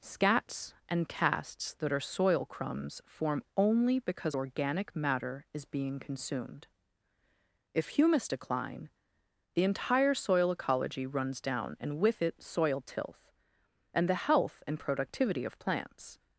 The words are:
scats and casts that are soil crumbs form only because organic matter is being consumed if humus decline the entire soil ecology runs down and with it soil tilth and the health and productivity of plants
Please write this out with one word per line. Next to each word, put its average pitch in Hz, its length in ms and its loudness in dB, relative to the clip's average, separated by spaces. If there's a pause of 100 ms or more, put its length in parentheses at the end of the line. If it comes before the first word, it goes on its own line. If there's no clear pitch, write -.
scats - 720 0 (160)
and 170 180 0
casts - 680 -2
that 143 180 -2
are 143 60 0
soil 175 460 2
crumbs 139 600 -6
form 151 380 -2 (120)
only 233 440 4
because 165 360 -2
organic 139 640 -2
matter 135 580 -2
is 147 120 -8
being 139 340 -4
consumed 135 680 -8 (1040)
if - 160 -2
humus 311 400 4
decline 127 600 -4 (680)
the 175 80 4
entire 254 500 2
soil 180 380 2
ecology 131 560 -2
runs 131 340 -2
down 123 380 -4
and 147 200 -4
with 214 220 2
it 165 220 -2
soil 147 380 0
tilth - 500 -8 (640)
and 170 140 2
the 180 80 2
health 214 520 2
and 156 120 -2
productivity 139 640 0
of - 160 -8
plants - 600 -6 (200)